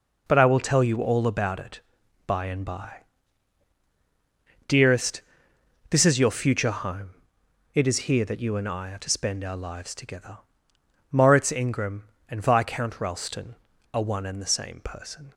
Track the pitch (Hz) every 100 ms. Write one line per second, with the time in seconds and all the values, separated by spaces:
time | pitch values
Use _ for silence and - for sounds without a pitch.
0 | _ _ - 139 131 131 - 139 123 110
1 | - 120 117 110 98 95 - - _ _
2 | _ _ - 95 92 92 95 90 92 -
3 | _ _ _ _ _ _ _ _ _ _
4 | _ _ _ _ _ _ - 139 131 123
5 | - - _ _ _ _ _ _ _ 151
6 | 175 127 123 - 139 123 120 104 101 92
7 | 95 _ _ _ _ _ _ 151 135 120
8 | - 127 104 107 117 104 101 90 92 98
9 | - - 107 98 95 92 90 87 90 -
10 | - 90 - 101 _ _ _ _ _ _
11 | _ 135 131 139 - 139 123 117 101 101
12 | - _ _ 110 113 117 113 - 117 -
13 | 98 87 - - 98 120 _ _ _ 117
14 | 107 98 95 98 92 - 95 85 - -
15 | - - 139